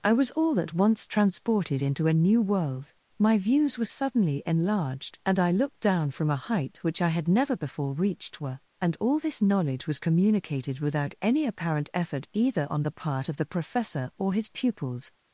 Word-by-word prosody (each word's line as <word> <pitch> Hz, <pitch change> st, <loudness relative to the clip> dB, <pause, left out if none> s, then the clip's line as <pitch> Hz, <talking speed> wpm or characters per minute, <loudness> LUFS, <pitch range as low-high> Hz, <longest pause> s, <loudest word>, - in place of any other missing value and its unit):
I 210 Hz, -, +5 dB
was 255 Hz, +1 st, +4 dB
all 320 Hz, -1 st, +1 dB
at 165 Hz, -1 st, -4 dB
once 205 Hz, +5 st, +3 dB
transported 200 Hz, -, +1 dB
into 140 Hz, +3 st, 0 dB
a 160 Hz, -, +3 dB
new 185 Hz, +9 st, +5 dB
world, 160 Hz, -10 st, -2 dB, 0.2 s
my 215 Hz, +1 st, +5 dB
views 260 Hz, +7 st, +2 dB
were 230 Hz, -, -1 dB
suddenly 220 Hz, -, +1 dB
enlarged, 165 Hz, -5 st, -1 dB
and 190 Hz, 0 st, +3 dB
I 175 Hz, -2 st, +3 dB
looked 265 Hz, +10 st, 0 dB
down 185 Hz, -8 st, +2 dB
from 150 Hz, +2 st, -1 dB
a -, -, +2 dB
height 145 Hz, -, -3 dB
which 170 Hz, +2 st, -1 dB
I 170 Hz, -, +3 dB
had 165 Hz, 0 st, -2 dB
never 260 Hz, +9 st, +3 dB
before 145 Hz, -, -5 dB
reached; 180 Hz, +1 st, -3 dB
were 135 Hz, -2 st, -6 dB, 0.2 s
and 170 Hz, -3 st, 0 dB
all 270 Hz, +7 st, +2 dB
this 310 Hz, -8 st, -2 dB
knowledge 165 Hz, -10 st, +1 dB
was 150 Hz, -3 st, 0 dB
communicated 165 Hz, -7 st, +1 dB
without 145 Hz, -1 st, -2 dB
any 255 Hz, +10 st, +2 dB
apparent 165 Hz, -, -3 dB
effort 160 Hz, -6 st, -3 dB
either 220 Hz, -, +1 dB
on 150 Hz, -, 0 dB
the 150 Hz, -, -1 dB
part 135 Hz, -2 st, -5 dB
of 155 Hz, -, -5 dB
the 155 Hz, -, -1 dB
professor 165 Hz, -, -3 dB
or 195 Hz, 0 st, -1 dB
his 215 Hz, +2 st, 0 dB
pupils. 140 Hz, -, -3 dB
175 Hz, 190 wpm, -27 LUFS, 150-215 Hz, 0.2 s, I